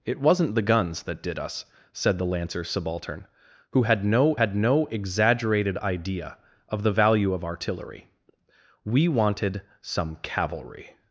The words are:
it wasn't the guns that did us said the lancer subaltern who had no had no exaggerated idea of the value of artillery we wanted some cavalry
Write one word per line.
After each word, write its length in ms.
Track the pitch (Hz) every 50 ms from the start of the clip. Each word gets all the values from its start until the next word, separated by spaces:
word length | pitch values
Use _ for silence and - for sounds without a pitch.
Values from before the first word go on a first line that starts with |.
| _
it 140 | 110 123 -
wasn't 360 | 135 151 185 175 170 117 107
the 60 | 117
guns 420 | 101 107 113 113 95 85 82 - -
that 200 | - 85 78 -
did 140 | 90 80
us 280 | 76 73 76 - - - _ _ _ _ _ _
said 240 | - - 110 95
the 80 | 90 90
lancer 380 | 90 90 87 85 85 - 90 85
subaltern 640 | - - 95 82 82 82 85 - - 78 82 - _ _ _ _ _ _ _ _ _
who 120 | - 131 120
had 200 | 113 113 101 98
no 320 | 104 107 120 143 156 147
had 200 | 127 117 101 98
no 320 | 104 107 117 135 156 156
exaggerated 920 | - 117 107 98 95 90 104 107 113 123 120 120 110 107 104 101 98 92
idea 600 | - - 98 92 87 85 95 95 87 76 73 - _ _ _ _ _ _
of 160 | _ 110 104 101
the 80 | 110
value 420 | 98 107 107 110 113 110 101 95 92
of 100 | 87 85
artillery 680 | 85 85 - - - 92 87 - - 52 - - _ _ _ _ _ _ _ _ _ _ _ _ _ _ _ _
we 240 | 107 113 139 165
wanted 540 | 175 147 117 107 104 101 - 110 98 95 98 - _ _ _
some 340 | - - - 101 85 80 78
cavalry 760 | - - - - - 85 76 85 76 64 62 - - - - _ _ _ _